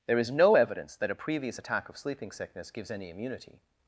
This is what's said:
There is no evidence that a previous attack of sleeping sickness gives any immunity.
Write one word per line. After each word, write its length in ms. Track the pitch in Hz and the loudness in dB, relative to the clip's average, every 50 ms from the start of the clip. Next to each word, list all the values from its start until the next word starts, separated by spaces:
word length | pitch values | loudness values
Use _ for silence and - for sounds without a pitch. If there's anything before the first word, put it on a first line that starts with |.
| _ | _
There 100 | - 117 | 2 2
is 140 | 120 117 117 | 2 2 0
no 260 | 135 147 175 202 220 | 4 6 8 8 8
evidence 420 | 147 117 104 101 90 76 - - | 6 6 4 0 -10 -10 -12 -6
that 140 | _ 107 98 | _ -4 -4
a 40 | 98 | -4
previous 460 | - - - 156 151 135 120 107 | -6 -4 -4 -4 -4 -4 -6 -8
attack 320 | - - - 117 104 - - | -10 -8 -4 -4 -4 -4 -8
of 80 | - | -18
sleeping 360 | - - 147 139 - 110 98 | -10 -8 -8 -8 -6 -10 -14
sickness 380 | - - 95 - _ 92 82 - | -10 -10 -10 -10 _ -14 -14 -10
gives 200 | - 117 98 - | -12 -12 -10 -8
any 200 | 113 98 95 87 | -10 -10 -10 -12
immunity. 500 | 82 95 113 131 117 92 - - - _ _ _ _ _ _ | -10 -10 -8 -8 -10 -10 -14 -20 -20 _ _ _ _ _ _